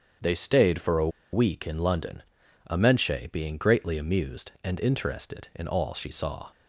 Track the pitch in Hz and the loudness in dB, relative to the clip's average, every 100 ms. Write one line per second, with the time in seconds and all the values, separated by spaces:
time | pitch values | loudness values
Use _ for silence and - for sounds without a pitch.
0 | _ _ 85 87 - 139 98 82 - 82 | _ _ -2 -2 2 6 6 4 0 2
1 | 80 - _ 98 117 - 85 80 87 87 | 0 -4 _ 0 0 0 -6 -2 0 0
2 | - - - _ _ _ - 85 117 127 | -4 -12 -20 _ _ _ -6 4 4 4
3 | - 69 - 85 78 78 104 113 85 78 | 2 -4 -4 -6 -4 0 4 4 2 -4
4 | 78 95 76 62 - _ 95 90 123 135 | 0 0 -2 -8 -14 _ -4 -2 0 0
5 | - - - - - - 82 92 - - | -2 -6 -8 -10 -14 -10 -4 -2 -2 -6
6 | - - 76 73 - _ | -8 -4 -4 -6 -14 _